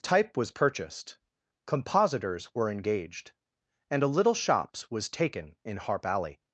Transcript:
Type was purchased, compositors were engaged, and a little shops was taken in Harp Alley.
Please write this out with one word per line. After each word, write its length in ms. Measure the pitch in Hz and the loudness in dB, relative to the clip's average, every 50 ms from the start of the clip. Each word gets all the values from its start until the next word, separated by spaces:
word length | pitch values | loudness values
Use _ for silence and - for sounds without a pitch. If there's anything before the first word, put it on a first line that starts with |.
Type 340 | - - 180 196 214 220 - | 2 4 4 4 4 2 -2
was 160 | 127 117 - | -4 -4 -4
purchased, 640 | _ - 147 135 - - 87 76 - - - - - _ _ _ _ _ _ _ _ _ _ | _ 2 2 2 2 -2 -10 -10 -10 -16 -16 -16 -20 _ _ _ _ _ _ _ _ _ _
compositors 880 | - 160 139 131 - - 196 214 180 143 113 - 95 90 87 - - _ | -4 -2 -2 -2 2 4 4 4 4 2 -2 -2 -4 -4 -6 -10 -6 _
were 160 | 120 113 107 | -2 0 0
engaged, 640 | 104 101 92 107 107 98 85 80 - - - - _ _ _ _ _ _ _ _ _ _ _ _ | -2 -2 0 0 0 0 -2 -8 -12 -16 -16 -18 _ _ _ _ _ _ _ _ _ _ _ _
and 120 | 147 139 | 0 2
a 60 | 139 139 | 2 2
little 260 | 139 170 208 233 226 | 4 4 4 4 2
shops 560 | 226 - - 139 98 73 - - - - _ | 2 2 2 2 2 2 -4 -10 -16 -10 _
was 180 | 120 110 101 - | -6 -4 -4 -6
taken 480 | - - 165 156 - 92 78 78 85 _ _ | -2 -2 -2 0 0 -6 -10 -10 -18 _ _
in 120 | 113 101 | -8 -8
Harp 300 | 101 - - 104 95 - | -6 -2 -4 -4 -2 -2
Alley. 340 | 92 95 101 87 78 73 _ _ _ | -2 -2 0 -2 -4 -8 _ _ _